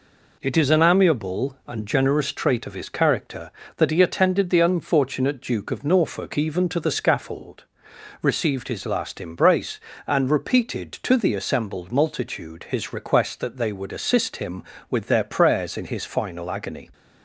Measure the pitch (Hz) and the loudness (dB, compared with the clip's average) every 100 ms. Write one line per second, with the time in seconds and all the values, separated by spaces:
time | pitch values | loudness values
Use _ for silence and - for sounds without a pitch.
0 | _ _ _ _ 135 160 135 156 165 190 | _ _ _ _ 0 2 4 6 6 6
1 | 185 127 98 95 135 - - 113 104 139 | 4 2 -2 -2 -4 -6 -10 -8 -2 0
2 | 135 147 143 - 156 120 110 92 82 - | 2 2 -2 -2 0 0 -4 -10 -10 0
3 | 160 113 _ 90 82 - - - 143 160 | 2 2 _ -12 -12 -16 -20 0 2 4
4 | 180 - 185 185 180 175 170 180 - 160 | 2 4 2 2 2 4 4 2 2 2
5 | 131 - 131 135 - 113 - 110 143 185 | 2 0 0 -2 -2 -2 -2 -4 2 2
6 | 151 - - - 156 156 180 170 156 - | 2 -2 -4 -2 0 0 0 0 -2 0
7 | - 131 - - - - _ _ - - | 2 0 -2 -10 -10 -18 _ _ -20 -20
8 | - - 147 - 156 135 - 110 110 95 | -20 -2 0 0 -2 -2 -4 -6 -2 -4
9 | 82 - 87 82 165 151 95 - - - | -4 -10 -10 2 4 4 -2 -14 -16 -14
10 | - 143 131 147 - 254 233 - 87 - | -2 0 2 0 2 0 0 -8 -8 -12
11 | - 254 185 101 - 131 107 95 87 127 | 0 2 2 -2 -2 -2 -2 -6 -2 0
12 | 156 - 117 - 80 85 - 120 - 107 | 0 -2 -6 -8 -10 -14 -6 -6 -4 -10
13 | - 131 113 - 123 123 113 98 95 92 | 2 2 2 -6 -8 -2 -4 -2 -8 -6
14 | - 247 - - 98 92 - - - 120 | 0 0 0 -6 -6 -6 -10 -20 -4 -4
15 | - 117 104 - 165 110 87 - 87 107 | 2 2 2 2 4 4 -2 -6 -6 -8
16 | - - 104 85 87 101 98 76 65 - | -4 -4 -4 -6 -6 -6 -8 -12 -16 -20
17 | _ _ | _ _